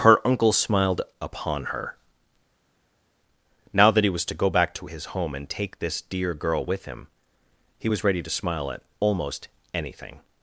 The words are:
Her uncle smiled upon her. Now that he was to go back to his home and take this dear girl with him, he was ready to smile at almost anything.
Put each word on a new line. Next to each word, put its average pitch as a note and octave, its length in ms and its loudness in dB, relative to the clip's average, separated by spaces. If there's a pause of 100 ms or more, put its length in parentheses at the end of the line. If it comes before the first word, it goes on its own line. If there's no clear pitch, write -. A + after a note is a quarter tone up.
Her A2 240 6
uncle A#2 260 2
smiled F#2+ 500 2 (200)
upon D2+ 440 -4
her. - 300 -8 (1800)
Now G2+ 200 8
that G2+ 120 4
he G#2 60 2
was F2 160 -2
to - 80 -8
go F#2+ 160 0
back F2 260 2
to - 120 -14
his D#2 220 -12
home E2+ 280 -4
and C#2 160 -10
take - 300 -8
this E2 220 -4
dear F#2 320 -4
girl D#2 300 -2
with F#2 220 -4
him, A1+ 240 -12 (720)
he A2+ 100 -4
was G#2+ 180 0
ready F#2 200 2
to E2 80 -10
smile D#2+ 400 -4
at - 100 -10 (180)
almost F2+ 500 -2 (220)
anything. C2 500 -8 (220)